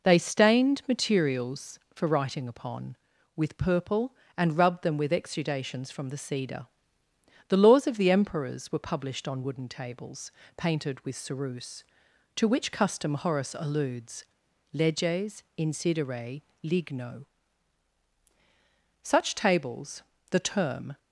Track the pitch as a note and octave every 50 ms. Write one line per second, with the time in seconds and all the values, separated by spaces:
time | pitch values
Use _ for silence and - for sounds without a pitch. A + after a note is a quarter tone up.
0 | _ F#3+ F3 E3+ - - - - G#3+ G#3+ A3+ B3 B3+ C4+ C#4+ - - - B3 -
1 | - - A3 F#3 D#3 C#3 C3 B2+ A#2+ B2 C3+ - - - - _ _ _ _ -
2 | E3+ D#3 D#3 C#3+ C3+ B2+ - D3+ B2+ A#2+ A#2 - - B2+ A#2+ B2 B2+ C3 C3 _
3 | _ _ _ _ _ _ _ - D#3 D3+ - - - F#3 F3+ F3 F3 - G#3 G#3+
4 | A#3+ C4 _ _ _ _ _ - F3 E3+ D3 E3 F3 F3+ F3+ F3 - E3+ D3+ D3
5 | D3+ C#3+ E3 F3+ - - - E3 C#3 D3+ C#3+ C3+ B2 - - B2+ C3 - - -
6 | C#3 C3 B2 C3 - - D3 C3+ C3 B2+ C3+ - B2 _ _ _ _ _ _ _
7 | _ _ _ _ _ _ _ _ _ _ F#3+ F#3+ G3+ A3 B3 C#4+ - D4+ A#3+ G#3
8 | G3 F3+ F3+ G3 G#3 - - D#3+ C3+ B2 B2 B2+ - - - D3+ - - E3+ D3
9 | C3+ C3+ B2+ - - D3 C#3 C3 B2+ C#3 C3 C3+ B2+ A#2 - - C3 B2 A#2+ -
10 | A#2 B2+ C3+ - - - _ _ - - _ - - E3+ D#3+ D3+ - D3+ C3 -
11 | _ C3+ B2 - - - C#3+ C3 C#3 C3+ B2 B2 - - - - - _ _ _
12 | _ _ _ _ _ _ _ - A3+ G#3+ A#3 D4 - - - - G#3 F3 - -
13 | - D3+ D3 C#3 - F3+ D#3 C#3+ C3 - - - E3 D3 D3 D3+ D3 C3 B2 A#2+
14 | A2+ - - - - _ _ _ _ _ _ _ _ _ - C#3+ D#3+ D#3+ D#3 -
15 | F3+ E3+ E3+ F3+ G3+ G#3+ - - _ _ _ - D#3+ D#3 D3 - - F3 E3 E3
16 | D3 C3 B2+ A#2+ A#2 A#2+ C3 D3 _ _ _ _ - D#3 E3+ F#3 D3+ - C#3+ B2+
17 | B2 A#2+ B2 A#2 C3+ _ _ _ _ _ _ _ _ _ _ _ _ _ _ _
18 | _ _ _ _ _ _ _ _ _ _ _ _ _ _ _ _ _ _ _ _
19 | _ - - E4 - - - - - G3+ F3+ E3+ C#3 B2 A#2 C3+ C#3 - - -
20 | _ _ _ _ _ _ - F3+ - - - G#3 F3+ C3+ B2 B2+ B2 B2+ C#3 _
21 | _ _